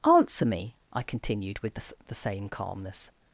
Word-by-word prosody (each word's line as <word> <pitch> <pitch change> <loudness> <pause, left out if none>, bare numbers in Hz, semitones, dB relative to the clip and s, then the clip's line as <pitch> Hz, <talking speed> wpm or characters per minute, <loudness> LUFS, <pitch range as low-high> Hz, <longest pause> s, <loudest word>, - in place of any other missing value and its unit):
"Answer 330 0 +8
me," 110 0 -3 0.2
I 125 - -4
continued 105 -5 -5
with 110 -2 -7
the - - +1
the - - -6
same 100 0 0
calmness. 95 -1 -2
105 Hz, 160 wpm, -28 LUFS, 95-120 Hz, 0.2 s, Answer